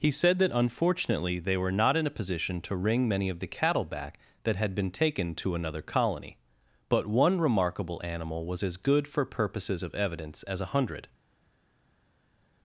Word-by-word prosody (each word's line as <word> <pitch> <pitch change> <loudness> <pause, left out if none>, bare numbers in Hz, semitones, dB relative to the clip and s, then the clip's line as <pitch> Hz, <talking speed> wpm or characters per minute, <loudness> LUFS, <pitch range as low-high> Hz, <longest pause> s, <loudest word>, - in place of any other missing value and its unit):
He 150 - +5
said 175 +5 +5
that 190 -1 +5
unfortunately 120 - +1
they 95 +2 0
were 95 0 0
not 105 +8 +4
in 160 -2 +2
a 145 - -6
position 90 -3 -2
to 100 - -4
ring 110 +7 +2
many 100 -3 +1
of 90 -2 -5
the - - -4
cattle - - +1
back - - -8 0.3
that 110 -3 +1
had 100 -1 -1
been 95 -2 -1
taken 95 - 0
to 90 +2 -2
another 80 -2 -4
colony; - - -1 0.5
but - - +2
one 135 - +4
remarkable 95 - +1
animal 80 -1 -5
was 90 0 -3
as 90 -3 -2
good 140 +7 +3
for 145 -1 -1
purposes 100 -5 -2
of 90 - -6
evidence 85 -6 -3
as 95 0 -3
a 95 - -7
hundred. 140 -4 -1
100 Hz, 180 wpm, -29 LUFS, 90-125 Hz, 0.5 s, He